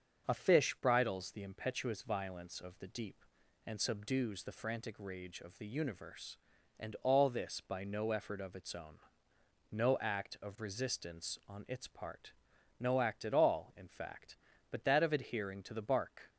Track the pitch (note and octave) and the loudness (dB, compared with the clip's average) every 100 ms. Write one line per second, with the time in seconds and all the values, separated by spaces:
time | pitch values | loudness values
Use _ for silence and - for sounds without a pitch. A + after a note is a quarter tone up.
0 | _ _ - B2 - E3+ - - C3 A#2+ | _ _ -2 2 8 8 8 2 4 6
1 | A2+ F#2+ - G#2+ G2 G2 C3 - B2+ G#2+ | 4 0 -4 -8 -8 -4 -4 0 -2 -4
2 | - G2+ F#2+ F2+ F2 - F2+ F2+ F#2+ - | -2 -2 -2 -6 -8 -10 -10 -10 -10 -6
3 | G#2+ - - _ _ _ - G#2+ - G#2 | -6 -8 -20 _ _ _ -8 -2 -2 -2
4 | G2+ C3 A#2+ G2 - - A2+ A2+ A2 G#2 | 0 0 0 -4 -8 -6 -6 -4 -6 -8
5 | G2 F#2 F2+ - - - G#2 C3 D3+ F2+ | -8 -6 -8 -10 -14 -10 -6 -2 -2 -4
6 | E2 - - - _ _ _ - A2 G#2 | -12 -12 -14 -14 _ _ _ -10 -8 -2
7 | B2+ C3+ C#3 A#2+ F2 - - F#2+ G2+ G#2 | 4 6 6 4 -4 -8 -6 -6 -4 -2
8 | A2 G#2+ - G2+ F#2+ F#2 - F2+ D#2 D#2 | 0 0 -2 -6 -6 -8 -8 -10 -10 -18
9 | - _ _ _ _ _ _ G#2+ A#2+ C3 | -20 _ _ _ _ _ _ 2 4 4
10 | A2 G2+ - - G#2 G2+ G#2+ G2+ B2+ - | 2 -2 -4 -8 -10 -6 -6 -2 -2 -2
11 | F2+ E2 - - - G2+ - B2+ - - | -6 -8 -8 -8 -10 -12 -8 -8 -8 -8
12 | E2+ - - - _ _ _ _ B2+ C3 | -10 -10 -18 -20 _ _ _ _ 0 2
13 | A#2 - A2 C#3 D3+ E2 - - F#2 - | 2 0 2 6 6 4 -4 -16 -16 -8
14 | E2+ - - - _ _ _ B2+ - D3 | -8 -8 -18 -20 _ _ _ -2 4 4
15 | D#3+ D3 - A2+ G2 G2 - A2 G#2+ B2+ | 4 0 0 -2 -2 -6 -6 -6 2 0
16 | F2 - - | 0 -12 -20